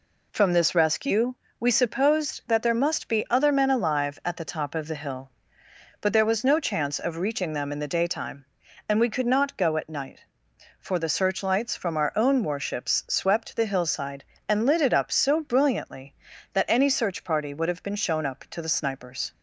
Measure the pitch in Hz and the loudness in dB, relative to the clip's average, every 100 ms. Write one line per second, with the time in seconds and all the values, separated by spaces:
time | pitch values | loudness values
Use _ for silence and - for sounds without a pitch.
0 | _ _ _ - 190 175 165 175 160 - | _ _ _ 2 4 4 2 2 2 0
1 | 180 202 247 - _ _ 240 - 233 247 | 0 0 0 -4 _ _ 0 2 0 2
2 | 277 311 294 - - 226 233 233 285 320 | 2 2 -2 -10 0 0 2 2 0 -2
3 | - 220 - 262 294 277 269 262 170 147 | -2 -4 0 2 2 2 2 2 2 0
4 | 143 143 175 170 160 165 147 160 151 147 | -2 -4 -6 -6 -6 -4 -2 -4 -4 -6
5 | 147 131 139 _ _ _ - - - _ | -4 -6 -10 _ _ _ -20 -20 -20 _
6 | 208 220 220 226 254 302 - 180 143 - | 2 2 2 2 2 2 0 -2 -2 -2
7 | 175 165 196 233 160 151 143 147 147 170 | -4 -2 -4 -2 -2 -2 -2 -4 -2 0
8 | 170 160 127 139 _ _ _ - - 214 | 0 -2 -6 -10 _ _ _ -16 -2 2
9 | 233 254 240 262 277 - 175 156 - 151 | 2 0 2 2 0 0 0 0 -4 -8
10 | 135 - _ _ _ _ - _ - 180 | -8 -12 _ _ _ _ -20 _ -4 -2
11 | 160 - 185 185 190 190 240 - 175 160 | 0 0 0 0 0 -2 -2 -4 -2 0
12 | 151 - 247 277 175 143 - 123 - - | 0 2 2 2 0 -2 -4 -6 -2 -4
13 | - - 190 220 - - 220 196 165 - | -2 -2 2 0 -2 -4 0 0 0 -4
14 | 143 139 - _ - 214 240 330 277 156 | -6 -8 -16 _ -2 0 2 2 4 2
15 | - - - 311 302 254 285 185 - 135 | 2 0 2 0 2 2 2 0 -6 -12
16 | 139 _ - - - 190 - 240 277 - | -14 _ -20 -20 -4 -2 2 2 2 2
17 | 214 - - 156 147 147 165 175 202 202 | -2 -4 -2 -2 -2 -2 -2 -2 -4 -4
18 | - 156 151 131 - - 160 - 143 135 | -2 0 -2 -6 -10 -8 -4 -2 -2 -6
19 | 127 127 - _ | -10 -8 -8 _